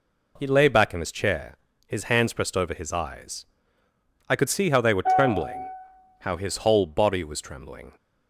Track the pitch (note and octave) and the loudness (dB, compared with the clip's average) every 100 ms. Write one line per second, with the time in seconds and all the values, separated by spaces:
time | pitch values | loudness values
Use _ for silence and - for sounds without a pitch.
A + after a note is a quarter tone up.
0 | _ _ _ _ C3+ C3+ D3 A2+ G#2 F2 | _ _ _ _ 2 4 6 6 4 0
1 | D#2+ - A2 E2 A#1+ - _ _ _ A2+ | -8 -2 -2 -2 -6 -20 _ _ _ -10
2 | - A#2+ A#2 - G2 F#2 E2+ E2 D#2+ F2 | 0 2 2 -2 -2 -2 -4 -6 -6 -6
3 | D2+ - - - - _ _ _ _ _ | -6 -12 -16 -16 -18 _ _ _ _ _
4 | _ _ _ C3 C#3+ - F#3+ C3+ A#2 F#2+ | _ _ _ 0 0 0 2 2 4 2
5 | - - C3+ F#2 D2+ - - - - _ | 2 2 4 2 -2 -8 -12 -16 -20 _
6 | _ _ G2 F2+ F#2+ - A2+ A2 F2 D2+ | _ _ -8 -6 -6 -2 2 4 2 0
7 | G#2 F#2 D2+ D2 - D2 C#2 B1+ B1 _ | 0 0 -6 -10 -12 -16 -16 -18 -20 _
8 | _ _ | _ _